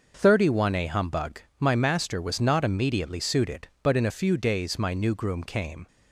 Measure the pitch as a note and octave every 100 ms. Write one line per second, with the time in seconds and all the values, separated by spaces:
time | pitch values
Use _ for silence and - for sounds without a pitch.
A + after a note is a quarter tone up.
0 | _ - F#3+ G#3 F#3 A2 G#2 F#2 E2+ F#2
1 | F2+ E2 D2 - _ _ C#3 A#2+ C3+ E3
2 | - F#2 E2+ - A#2+ D3+ C3 F#2+ C3+ A2+
3 | D#2+ F2 - C#3+ A2+ - - _ C#3+ B2+
4 | A2+ - F#3+ E3+ A#2 G2+ F2+ - G2 F2+
5 | A2 G#2 G#2 F2+ F2 A2 E2 D#2 F2 _
6 | _